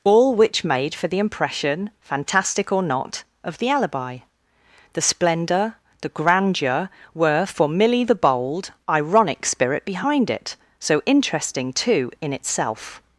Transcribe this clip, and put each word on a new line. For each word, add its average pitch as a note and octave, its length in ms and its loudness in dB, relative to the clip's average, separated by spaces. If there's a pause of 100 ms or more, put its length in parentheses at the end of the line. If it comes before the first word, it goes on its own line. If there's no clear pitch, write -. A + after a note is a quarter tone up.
All A#3 300 6
which A3 300 2
made C#3+ 320 -2
for - 120 -4
the F#3 120 -2
impression, E3+ 800 -2
fantastic F#3+ 720 -2
or F#3+ 100 2
not, C#3 420 -4 (200)
of - 160 -10
the A#3+ 100 -2
alibi. C#3 500 -2 (760)
The E3 80 -2
splendour, F3 760 0 (240)
the - 80 -8
grandeur F3 800 0 (260)
were D#3+ 300 2
for D#3+ 240 0
Milly A3+ 360 2
the A#3 100 0
bold C#3 580 0 (160)
ironic D#3+ 560 2
spirit - 400 0
behind A3+ 460 0
it, - 260 -6 (220)
so - 260 0
interesting D3+ 680 0
too C#3+ 380 0 (120)
in D3 100 -4
itself. - 680 -6 (160)